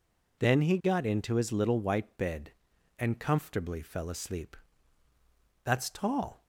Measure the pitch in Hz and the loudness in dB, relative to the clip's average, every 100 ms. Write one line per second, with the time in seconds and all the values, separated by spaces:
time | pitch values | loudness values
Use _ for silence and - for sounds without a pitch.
0 | _ _ _ _ 120 135 156 185 180 180 | _ _ _ _ 4 4 4 2 2 2
1 | 120 104 - 117 113 104 107 120 98 101 | 2 0 2 0 0 0 2 2 2 0
2 | - - 92 80 71 _ _ _ _ - | -2 -6 -4 -4 -12 _ _ _ _ -6
3 | 117 117 - 151 - 101 85 82 78 90 | -4 -2 0 0 0 -6 -6 -8 -8 -8
4 | 85 87 - 90 76 - _ _ _ _ | -6 -8 -6 -8 -8 -18 _ _ _ _
5 | _ _ _ _ _ _ - 127 - - | _ _ _ _ _ _ -2 -2 -2 -4
6 | 202 277 - - | -2 -2 -4 -10